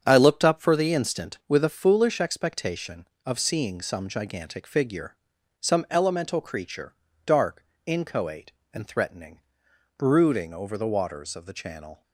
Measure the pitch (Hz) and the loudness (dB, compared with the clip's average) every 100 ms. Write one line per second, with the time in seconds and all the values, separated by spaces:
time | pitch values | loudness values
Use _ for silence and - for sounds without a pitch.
0 | - 131 139 - 165 160 - 156 156 160 | 6 8 8 6 2 4 2 2 2 0
1 | 117 - 82 - _ 143 151 - 190 208 | -2 -6 -8 -14 _ 2 2 2 4 4
2 | 233 - 170 - 165 - 95 85 - 87 | 2 0 -6 -4 -6 -4 -6 -6 -12 -16
3 | 85 _ - 120 - 160 117 90 - 101 | -20 _ -8 -4 -2 -2 -4 -6 -8 -6
4 | 95 113 107 92 78 92 - 151 123 90 | -6 -6 -6 -10 -12 -14 -2 -2 -2 -6
5 | 76 _ _ _ _ _ - 170 156 170 | -12 _ _ _ _ _ 0 0 2 0
6 | 190 180 165 170 - 107 90 - - _ | 0 -2 -4 -6 -4 -8 -8 -12 -14 _
7 | _ _ - 147 92 - _ _ - 165 | _ _ 2 2 2 -4 _ _ -6 -6
8 | 165 120 85 78 - _ _ 113 107 - | -4 -4 -6 -8 -16 _ _ -14 -6 -4
9 | 98 90 80 - _ _ _ _ _ _ | -4 -6 -20 -20 _ _ _ _ _ _
10 | 135 156 165 113 82 82 98 104 113 104 | 2 4 4 2 -4 -10 -10 -6 -2 -2
11 | 90 73 76 - 82 - 90 80 76 76 | -2 -8 -12 -12 -12 -14 -12 -14 -18 -20
12 | _ | _